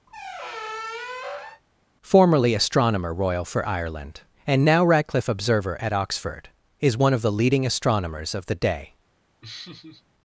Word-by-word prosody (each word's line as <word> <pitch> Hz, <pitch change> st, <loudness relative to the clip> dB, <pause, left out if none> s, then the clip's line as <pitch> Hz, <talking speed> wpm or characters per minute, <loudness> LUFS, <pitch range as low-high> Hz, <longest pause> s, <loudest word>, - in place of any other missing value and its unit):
formerly 155 Hz, -, +5 dB
Astronomer 105 Hz, -, +1 dB
Royal 90 Hz, -1 st, -2 dB
for 85 Hz, -, -4 dB
Ireland 80 Hz, -4 st, -7 dB, 0.2 s
and 135 Hz, -1 st, +3 dB
now 165 Hz, +3 st, +5 dB
Radcliffe 150 Hz, -7 st, +2 dB
Observer 105 Hz, -3 st, -1 dB
at 110 Hz, -1 st, -4 dB
Oxford, 100 Hz, -1 st, -4 dB, 0.3 s
is 140 Hz, -6 st, +2 dB
one 135 Hz, +2 st, +3 dB
of 125 Hz, -4 st, 0 dB
the 115 Hz, -3 st, 0 dB
leading 130 Hz, +5 st, +1 dB
astronomers 90 Hz, -, -2 dB
of -, -, -8 dB
the -, -, -4 dB
day. -, -, -4 dB
115 Hz, 115 wpm, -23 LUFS, 95-135 Hz, 0.3 s, formerly